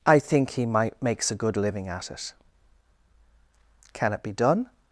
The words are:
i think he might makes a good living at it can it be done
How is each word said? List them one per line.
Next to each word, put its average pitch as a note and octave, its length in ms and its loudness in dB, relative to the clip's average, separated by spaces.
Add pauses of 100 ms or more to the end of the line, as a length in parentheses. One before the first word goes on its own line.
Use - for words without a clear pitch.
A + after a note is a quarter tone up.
i D#3 140 8
think C#3 320 0
he B2 140 -2
might A2+ 360 0
makes A#2 300 -2
a A2+ 40 -4
good G#2 220 -2
living G2+ 320 -2
at F2+ 220 -10
it - 220 -14 (1600)
can G#2+ 200 0
it - 100 -8
be G#2+ 100 -8
done D#3+ 360 2 (240)